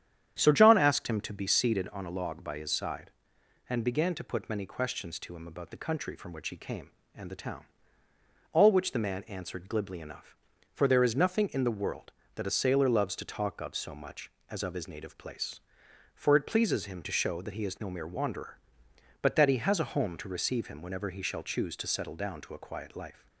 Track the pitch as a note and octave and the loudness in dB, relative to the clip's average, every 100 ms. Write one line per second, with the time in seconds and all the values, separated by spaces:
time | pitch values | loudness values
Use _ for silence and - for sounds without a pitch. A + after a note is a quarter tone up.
0 | _ _ _ - - C#3+ G#3+ G#3+ C#3+ - | _ _ _ 4 4 10 10 10 6 4
1 | - A2 - F#2+ G2 - A#2+ G2+ F#2 G2 | 0 -2 -2 -6 0 2 2 2 -2 -6
2 | F2+ F#2 F2 D#2+ D#2+ D2+ D#2 - F2+ D2 | -4 -2 -4 -4 -6 -6 -4 -4 -4 -6
3 | - _ _ _ _ _ _ A#2+ A#2 B2 | -10 _ _ _ _ _ _ 0 0 0
4 | F3 E3+ C3+ A#2 - G#2+ G2 - B2+ - | 0 -2 -4 -4 -2 -4 -4 -4 -4 -4
5 | F2 D#2+ - E2+ E2 E2+ E2+ A2 - D#3+ | -8 -10 -10 -10 -10 -10 -10 -8 -4 -4
6 | - D2 F2 E2 - F2 - G#2 - _ | -6 -8 -10 -8 -8 -10 -8 -8 -10 _
7 | _ A#2+ F#2 F#2 B2+ D2+ - _ _ _ | _ -14 -10 -8 -8 -10 -14 _ _ _
8 | _ _ _ _ _ D#3 G#3 F#3+ - A#2+ | _ _ _ _ _ 6 8 6 2 -2
9 | G#2 F#2+ - F#2+ F2+ - F#2+ A2 G2 F2+ | -2 -4 -6 -10 -8 -10 -2 -2 -2 -8
10 | D2+ D2 - _ _ _ _ - C#3 B2+ | -8 -12 -16 _ _ _ _ 0 6 6
11 | B2 A#2 F3+ - G#3 C3+ B2 G#2 G2 C#2 | 6 4 2 2 0 2 0 0 -2 -4
12 | - _ _ - G2 - C3 C#3 C3+ A2+ | -12 _ _ -4 -2 0 2 4 4 4
13 | G2 - - - G2+ - D2+ - - D2 | 2 -4 -8 -2 -2 -2 -8 -6 -8 -10
14 | D2 - - _ _ G#2+ F#2+ F2 E2+ D2+ | -10 -12 -16 _ _ -6 -4 -4 -8 -10
15 | D#2 - - - - - _ _ - - | -12 -12 -14 -8 -8 -8 _ _ -20 -20
16 | - _ - D3 A#3+ A3+ A3 B2 F#2 F2+ | -20 _ 4 4 4 2 2 0 -2 -8
17 | E2+ - G#2 F2 F#2+ F#2+ G2+ - G2+ F2+ | -4 -2 -2 -2 -6 -4 -4 -4 -6 -4
18 | E2 F#2 C#3 F#2+ C2+ - _ _ - _ | -6 -4 -4 -4 -10 -16 _ _ -20 _
19 | - _ C3+ - C#3+ B2+ B2+ F#3+ D#3 D3 | -20 _ 0 4 4 4 2 0 0 0
20 | G#2 E2+ - F2+ - B2 - D#2 F2 F#2 | 0 -2 -6 -4 -2 -2 -4 -8 -6 -4
21 | G2 F#2 F#2 F2 - - F#2 - - - | -4 -4 -6 -6 -4 -2 -2 -4 -6 -4
22 | E2+ E2 G2 E2 - D2+ - D#2+ D2 F2+ | -4 -4 -6 -6 -10 -12 -8 -8 -8 -10
23 | D#2+ - _ _ | -12 -14 _ _